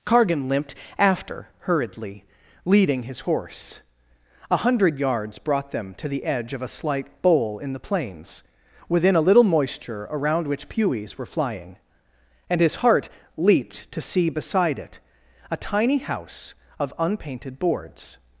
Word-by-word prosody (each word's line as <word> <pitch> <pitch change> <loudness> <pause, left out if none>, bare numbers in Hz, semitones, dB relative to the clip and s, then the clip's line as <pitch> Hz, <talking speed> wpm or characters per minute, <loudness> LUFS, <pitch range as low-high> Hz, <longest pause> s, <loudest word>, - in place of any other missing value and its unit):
Cargan 170 - +4
limped 140 +1 -1 0.2
after 195 -2 +1 0.2
hurriedly, 110 - -2 0.4
leading 180 -9 +4
his 130 +1 -9
horse. - - -3 0.7
A - - +4
hundred 200 - +3
yards 115 -6 -1
brought 140 -2 -1
them 95 -4 -6
to - - -5
the 140 -2 -4
edge 120 -2 -2
of 130 - -6
a 130 - -4
slight 140 0 -3
bowl 115 - +3
in 140 -2 -6
the 135 - -7
plains, 115 - -5 0.5
within 175 +2 +4
a 165 - +6
little 195 +9 +8
moisture 135 - 0
around 150 +2 0
which 145 -1 -4
pewees 125 - -1
were 130 - -6
flying, 105 - -5 0.7
and 175 - +1
his 165 -2 +4
heart 240 -2 +4 0.3
leaped - - +2
to - - -5
see 175 -3 +2
beside 160 0 0
it - - -12 0.5
a - - -2
tiny 235 +7 +1
house - - -7 0.3
of - - -2
unpainted 145 - -4
boards. 175 -3 -3
145 Hz, 145 wpm, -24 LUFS, 125-180 Hz, 0.7 s, little